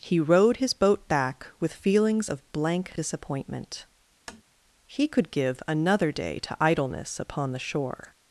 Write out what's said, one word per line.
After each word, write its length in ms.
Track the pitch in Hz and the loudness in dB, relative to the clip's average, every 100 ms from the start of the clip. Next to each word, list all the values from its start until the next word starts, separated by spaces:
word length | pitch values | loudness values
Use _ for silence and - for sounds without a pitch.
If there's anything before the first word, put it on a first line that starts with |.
He 160 | - 175 | 0 0
rowed 380 | 151 175 220 240 | 6 6 6 4
his 160 | 262 | -2
boat 340 | - 196 202 - | 2 4 4 2
back 380 | 151 131 - - _ | 0 0 -4 -18 _
with 120 | 165 | -6
feelings 560 | - 196 208 220 220 | -2 2 4 4 0
of 260 | 214 139 _ | -2 -6 _
blank 400 | 151 160 175 180 - | -4 0 -2 -4 -6
disappointment. 880 | 151 156 - 139 - 127 - - - _ _ _ - - _ _ _ _ | -6 -8 -6 -6 -6 -10 -10 -16 -18 _ _ _ -20 -20 _ _ _ _
He 220 | _ - 302 | _ -2 2
could 240 | - 165 | 2 0
give 320 | 147 131 127 - | -2 -2 -4 -4
another 440 | 156 170 202 160 | 0 2 2 2
day 260 | 147 85 - | -2 -6 -8
to 140 | - - | -10 0
idleness 580 | 160 165 131 - - - | 2 2 -2 -6 -10 -10
upon 340 | - - 139 | -8 -4 -4
the 60 | 127 | -6
shore. 560 | - 151 131 - - _ _ | -6 -4 -6 -8 -16 _ _